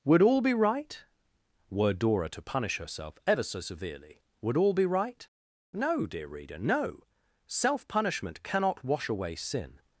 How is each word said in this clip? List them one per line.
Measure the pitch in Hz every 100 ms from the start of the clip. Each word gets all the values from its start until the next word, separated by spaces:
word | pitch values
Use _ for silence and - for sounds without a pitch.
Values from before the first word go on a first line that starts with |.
Would | 135 170
all | 208 269
be | 254
right? | 240 214 262 302 - - _ _ _ _ _ _
Were | 98 104
Dora | 92 113 104 80
to | -
punish | - 135 110 -
herself | 80 - 78 - -
ever | 190
so | 107 95
severely, | - 82 90 71 73 - _ _
would | 110 135
all | 202
be | 185 185
right? | 185 226 - - _ _ _ _
No, | 185 285 330 92
dear | 82
reader, | 73 73 71 80
no! | 113 285 165 - _ _ _ _
self | _ - 247 285 -
punishment | 208 214 - 90 80
cannot | - 196 190 -
wash | 123 143 -
away | 101 87
sin. | 85 - 127 69 65 _ _